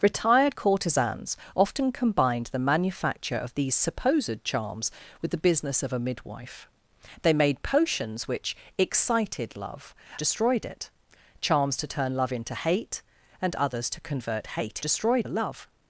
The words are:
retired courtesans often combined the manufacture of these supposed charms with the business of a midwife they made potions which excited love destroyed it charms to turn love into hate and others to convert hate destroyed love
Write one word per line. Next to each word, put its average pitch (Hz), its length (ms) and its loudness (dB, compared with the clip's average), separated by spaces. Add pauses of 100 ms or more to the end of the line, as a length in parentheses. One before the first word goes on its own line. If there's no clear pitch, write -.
retired 240 560 4
courtesans 160 800 0 (220)
often 262 340 2
combined 127 640 2
the 127 120 0
manufacture 160 720 0
of 123 180 -6
these 135 200 0
supposed 233 720 -2
charms 110 480 -4 (280)
with 151 100 -2
the 175 60 -2
business 156 460 0
of 131 80 -4
a 127 80 -2
midwife 120 680 -8 (540)
they 160 100 6
made 147 300 4
potions 123 640 0
which - 280 -4 (220)
excited 196 800 0
love - 360 -10 (220)
destroyed 233 480 2
it - 260 -10 (500)
charms 139 380 2
to 147 100 -6
turn 131 260 -2
love 131 180 0
into 120 220 -4
hate - 480 -2 (380)
and 180 160 0
others 127 340 0
to - 100 -8
convert 120 460 -4
hate - 380 -6
destroyed - 480 0
love 190 400 -4 (220)